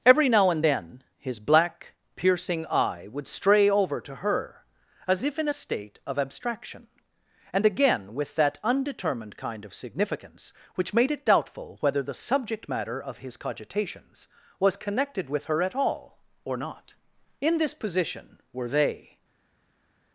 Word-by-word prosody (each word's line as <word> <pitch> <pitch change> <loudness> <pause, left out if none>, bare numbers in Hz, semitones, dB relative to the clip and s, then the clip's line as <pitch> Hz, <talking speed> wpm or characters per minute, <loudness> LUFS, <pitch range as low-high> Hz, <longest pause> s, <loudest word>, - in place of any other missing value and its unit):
Every 260 +3 +8
now 205 -5 +6
and 160 -3 0
then 130 - 0
his 125 -6 -4
black, 160 +8 +3 0.2
piercing 175 -2 +2
eye 85 +3 0
would 145 +1 -7
stray 205 +1 +6
over 200 -2 +2
to 140 - -12
her, 205 +7 -3 0.5
as 185 +6 +4
if 290 +1 -2
in 310 -1 0
a 290 - +2
state 105 - -2
of 140 0 -5
abstraction, 215 - -4 0.6
and 195 +3 0
again 210 - +3
with 145 +2 -4
that 145 -2 +2
undetermined 240 - -2
kind 110 -2 -7
of 100 - -15
significance - - -3 0.2
which 185 +2 0
made 240 +6 +4
it 295 - -4
doubtful - - +2
whether 140 -1 +1
the 140 - -6
subject 225 - 0
matter 115 +5 -4
of 135 -4 -10
his 130 -2 -4
cogitations 200 - -6 0.3
was 195 -1 +4
connected 205 - -3
with 150 0 -3
her 155 +2 +1
at 185 +6 -2
all 275 - -2 0.2
or - - -4
not. - - -9 0.5
In 325 +3 +2
this 310 -4 +2
position 185 -5 -2
were 125 -1 -5
they 145 +3 -1
180 Hz, 155 wpm, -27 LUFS, 135-225 Hz, 0.6 s, Every